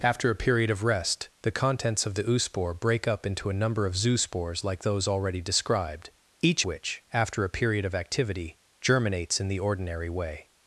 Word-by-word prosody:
After 120 +1 +3
a - - -1
period 115 +3 +3
of 105 -1 -2
rest, 115 -7 +1
the - - +1
contents 120 -5 +1
of 105 - -6
the 105 - 0
oospore 100 -7 0
break 115 +7 0
up 105 -3 0
into 100 +1 -3
a 95 - -3
number 110 -1 +1
of 95 - -2
zoospores 90 -5 +1
like 95 -3 -3
those 100 -2 0
already 95 -2 -1
described, 85 - 0 0.3
each 165 0 +5
which, - - -5
after 110 -2 +1
a - - -5
period 105 +1 0
of 95 0 -3
activity, 90 - -3 0.2
germinates 105 -10 +3
in 100 - -3
the 95 -1 -2
ordinary 90 -4 -3
way. 85 -4 -7
100 Hz, 185 wpm, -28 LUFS, 90-115 Hz, 0.3 s, each